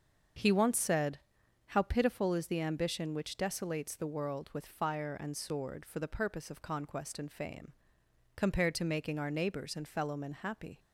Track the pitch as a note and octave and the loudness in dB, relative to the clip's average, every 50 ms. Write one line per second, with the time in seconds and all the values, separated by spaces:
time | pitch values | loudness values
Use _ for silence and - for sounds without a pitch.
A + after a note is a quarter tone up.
0 | _ _ _ _ _ _ _ - - G#3 G3 F#3+ G#3+ B3 A#3 - - - F3 D#3 | _ _ _ _ _ _ _ 4 6 6 8 8 6 6 4 2 2 4 4 4
1 | D3 D3 C#3+ - _ _ _ _ _ _ _ _ _ - - G3+ G3 - - A#3+ | 4 2 -2 -4 _ _ _ _ _ _ _ _ _ 2 2 2 4 4 4 4
2 | A#3+ B3 - - G#3 F#3 F3 E3+ E3 - F3+ E3 D#3+ D#3 D#3+ D3 E3+ E3 - - | 4 4 4 4 2 2 2 2 0 0 0 0 2 0 2 0 0 0 0 -2
3 | E3 D#3 D#3 D3+ D3+ - - - F#3 G3 - - G3 F3 D#3+ D#3 C#3+ - - - | -2 -2 -2 -2 -4 -4 -2 -2 -2 -2 0 -4 -4 -2 -2 -2 -4 -6 -6 -4
4 | E3 D3+ D3+ D3 D3 C#3+ C#3 C#3 D3+ - - D3 - - - - E3 D#3 D3+ D3+ | -4 -4 -2 -2 -2 -2 -2 -4 -6 -6 -8 -8 -8 -8 -4 -2 0 0 0 0
5 | D3+ D3 C#3+ - D3 D3 D3 - - - D3+ C#3+ C3+ C3 - D3+ D3+ - - D#3 | -2 -4 -4 -4 -4 -4 -4 -6 -4 -2 -2 -2 -2 -4 -6 -8 -12 -8 -4 -4
6 | D#3 D3+ - - A3 G3+ - E3 - - D#3 - - - D#3+ D3 D3+ - - C#3+ | -4 -4 -2 -2 -2 0 -2 -6 -8 -8 -12 -12 -6 -4 -4 -4 -4 -4 -6 -6
7 | D3 - - - D3 D3 - - - - - - - - - _ _ _ _ _ | -6 -6 -8 -8 -8 -8 -6 -6 -6 -6 -6 -12 -14 -16 -20 _ _ _ _ _
8 | _ _ _ _ _ _ _ - - G3 - F3 F3+ E3+ D#3 - F3 E3 D#3 D#3 | _ _ _ _ _ _ _ 0 0 2 4 4 2 2 2 0 0 0 0 0
9 | - - D3+ D3+ D3 D3 D3 D#3 E3+ G3+ - D3 - D3 - D3+ D3+ - - E3 | -2 -2 -2 -2 -2 0 0 0 0 0 -2 -4 -8 -6 -8 -8 -8 -4 -2 -2
10 | D3+ D3 D3 C#3+ C#3+ C#3 C#3+ - - G3 A3 _ - - F3+ - _ _ | 0 0 -2 -4 -4 -6 -8 -6 -6 -8 -6 _ -10 -12 -12 -16 _ _